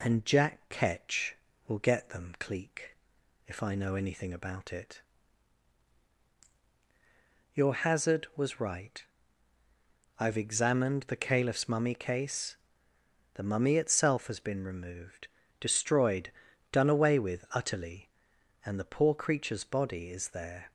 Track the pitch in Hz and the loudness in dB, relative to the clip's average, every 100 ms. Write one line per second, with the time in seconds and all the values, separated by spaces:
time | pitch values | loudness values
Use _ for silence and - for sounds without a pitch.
0 | 120 117 - 143 151 - _ - 101 85 | 4 2 6 6 6 -2 _ 0 0 0
1 | - - - - _ _ - 104 - 120 | -4 -4 -4 -8 _ _ -6 0 2 0
2 | - 92 90 85 - 98 98 - - _ | -2 -12 -12 -12 -6 -6 -8 -16 -16 _
3 | _ _ _ _ - 95 107 98 98 95 | _ _ _ _ -16 -6 -2 -2 -2 -2
4 | 98 90 92 87 95 95 - 90 - - | -4 -6 -8 -8 -8 -8 -8 -12 -12 -20
5 | _ _ _ _ _ _ _ _ _ _ | _ _ _ _ _ _ _ _ _ _
6 | _ _ _ _ - _ _ _ _ _ | _ _ _ _ -20 _ _ _ _ _
7 | _ _ _ _ _ - 139 120 165 160 | _ _ _ _ _ 0 2 2 2 2
8 | 160 160 - - 139 - 107 87 101 - | 2 0 -2 -4 -4 -2 -4 -4 -12 -18
9 | - _ _ _ _ _ _ _ _ _ | -20 _ _ _ _ _ _ _ _ _
10 | _ - 113 110 107 107 120 127 131 139 | _ -2 0 0 -2 0 2 4 2 -2
11 | - 127 - 127 123 107 - 113 120 120 | -4 -6 2 2 2 -2 -2 0 0 -2
12 | - 123 143 - - - _ _ _ _ | -4 -4 -4 -6 -8 -12 _ _ _ _
13 | _ _ _ - 98 107 131 156 156 - | _ _ _ -6 -2 2 4 2 2 4
14 | 151 127 - 107 - 98 95 92 87 87 | 4 4 -2 -6 -4 -6 -6 -8 -10 -12
15 | 85 - - _ _ _ 113 - - 147 | -16 -18 -20 _ _ _ -2 -2 2 4
16 | 120 95 90 - - _ _ 135 143 147 | 4 2 -4 -18 -20 _ _ 4 4 6
17 | 151 143 98 90 - 120 - 101 85 92 | 6 4 2 -6 -4 -4 -4 -6 -8 -12
18 | - _ _ _ _ _ 107 98 - - | -20 _ _ _ _ _ -6 -6 -6 2
19 | 151 147 - 151 - 104 - 135 135 87 | 2 4 -2 -2 -2 -6 -2 -2 -2 -4
20 | 87 90 - 90 85 87 - | -8 -10 -8 -8 -10 -12 -14